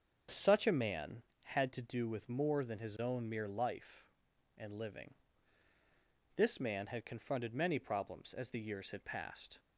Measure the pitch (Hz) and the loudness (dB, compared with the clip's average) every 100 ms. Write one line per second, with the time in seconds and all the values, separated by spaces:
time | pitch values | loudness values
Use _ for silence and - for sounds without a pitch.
0 | _ _ - - - 208 226 156 110 82 | _ _ -6 4 8 8 8 4 4 0
1 | 76 117 - _ - 143 131 131 117 123 | -2 -8 -14 _ -2 2 2 0 -4 0
2 | 117 110 - 123 151 147 123 104 110 107 | 0 -2 -2 0 2 2 0 -4 -4 -2
3 | 120 127 113 110 104 101 120 95 - - | 0 0 -2 -2 -2 0 0 0 -10 -20
4 | - _ _ _ _ - 107 104 110 62 | -20 _ _ _ _ -12 -8 -6 -6 -8
5 | - - _ _ _ _ _ _ _ _ | -14 -16 _ _ _ _ _ _ _ _
6 | _ _ _ - 226 - 123 98 98 120 | _ _ _ 2 2 4 0 0 -2 -6
7 | - 117 - 135 117 120 175 139 - 104 | -6 -10 -4 -2 -2 0 0 0 0 -2
8 | 98 90 - - 123 120 107 98 - 101 | -2 -8 -8 -6 -4 -4 -4 -4 -4 -8
9 | - 101 - - - - _ | -6 -6 -8 -10 -14 -16 _